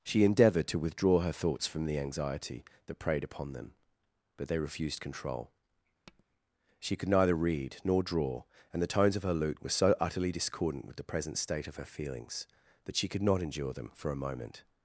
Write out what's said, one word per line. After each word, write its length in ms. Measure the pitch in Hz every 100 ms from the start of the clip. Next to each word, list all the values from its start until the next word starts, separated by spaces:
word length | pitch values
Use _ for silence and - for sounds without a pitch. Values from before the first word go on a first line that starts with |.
She 200 | - 110
endeavoured 440 | 101 104 117 85 76
to 120 | 85
withdraw 400 | 80 - 95 90
her 120 | 87
thoughts 380 | - 87 67 -
from 180 | 80 78
the 140 | 73
anxiety, 640 | 69 73 71 71 - 60 - _ -
that 140 | 73
preyed 240 | - 76
upon 280 | 69 - 71
them, 220 | 65 57 _ _ _ _ _ _ _
but 120 | 76
they 100 | 82
refused 440 | 73 - 78 -
control; 500 | 71 69 69 62 62 _ _ _ _ _ - _ _ _ _ _ _ _
she 200 | - 95
could 100 | 92
neither 260 | 95 92
read, 440 | 82 82 80 65 - 92
nor 180 | 92
draw, 400 | 90 85 69 62 - _ _
and 80 | 85
the 120 | 85
tones 220 | 101 101 98
of 80 |
her 100 | 92
lute 300 | 82 78 73
were 60 | -
so 260 | - 95 -
utterly 340 | 87 92 90
discordant 520 | 82 - - 82 69
with 140 | - -
the 120 | -
present 280 | 82 76 65
state 300 | - 78 76
of 80 | 73
her 100 | 69
feelings, 640 | - 73 64 57 - - _ _ _
that 140 | - -
she 100 | 92
could 140 | 98
not 200 | 101 95
endure 300 | 82 73 69
them 200 | 65 57
for 180 | - 78
a 100 | 69
moment. 440 | 67 65 55 - _ _